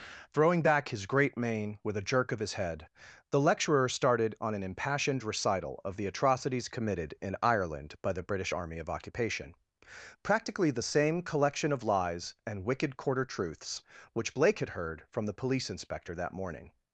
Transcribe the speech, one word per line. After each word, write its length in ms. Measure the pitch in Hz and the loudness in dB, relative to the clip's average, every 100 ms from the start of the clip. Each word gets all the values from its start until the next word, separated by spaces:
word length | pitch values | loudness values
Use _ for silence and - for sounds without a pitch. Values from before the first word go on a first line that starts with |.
| - - - | -18 -18 -4
Throwing 300 | 147 156 175 | 4 6 6
back 260 | 156 147 - | 6 4 2
his 160 | 113 | -6
great 320 | 98 135 143 - | 0 4 4 2
mane 400 | 120 110 104 104 | -2 0 -4 -4
with 120 | 107 | -4
a 60 | 104 | -4
jerk 300 | 98 131 127 | 0 0 0
of 80 | 113 | -2
his 140 | 104 | -4
head, 360 | - 90 80 - _ - - _ | -2 -4 -4 -12 _ -20 -20 _
the 100 | 143 | 4
lecturer 480 | 147 202 - 143 127 | 4 4 4 4 4
started 460 | - 135 117 113 104 | 2 4 4 2 0
on 140 | 110 | -4
an 80 | 104 | -2
impassioned 600 | 95 92 135 143 147 135 | -4 -4 -2 0 0 0
recital 560 | 107 - 117 95 73 64 | -2 0 2 2 -2 -6
of 100 | 98 | -8
the 120 | 95 98 | -4 -4
atrocities 640 | - 135 127 139 127 - | 2 2 2 0 -4 -4
committed 440 | - 110 90 78 - | -4 -2 -2 -4 -6
in 140 | 95 95 | -6 2
Ireland 500 | 117 113 87 73 76 - | 4 4 0 -4 -10 -6
by 120 | 101 | -4
the 100 | 90 | -4
British 320 | 90 98 92 | -2 -2 -2
Army 260 | 80 85 82 | -2 -4 -8
of 80 | 82 | -4
Occupation, 680 | 78 - - 113 - 67 - _ _ - - - - | -6 -6 -4 -2 -2 -8 -16 _ _ -20 -20 -20 -10
practically 480 | - 220 - 208 165 | 0 0 0 2 2
the 100 | 113 | 2
same 400 | - 151 147 170 | 2 2 4 0
collection 520 | 175 151 143 - 160 | -2 2 2 2 0
of 100 | 139 | 0
lies 500 | 107 98 87 87 - - - | 2 2 2 -4 -8 -10 -8
and 180 | 104 | -4
wicked 320 | 95 135 147 - | -2 0 -2 -2
quarter 300 | - 131 131 | -2 -2 -2
truths 580 | - 87 73 - - _ - - | -2 -4 -4 -10 -12 _ -20 -6
which 200 | 117 110 | -4 -4
Blake 260 | 127 170 220 | 4 4 4
had 100 | 143 | -6
heard 360 | 98 82 80 - | -6 -6 -8 -8
from 140 | - 107 | -4 -4
the 80 | |
police 360 | 101 127 131 - | -4 -2 -2 -2
inspector 460 | 95 - 78 - 85 | -8 -8 -10 -8 -6
that 160 | 87 | -6
morning. 400 | 92 92 69 - _ _ | -4 -8 -8 -14 _ _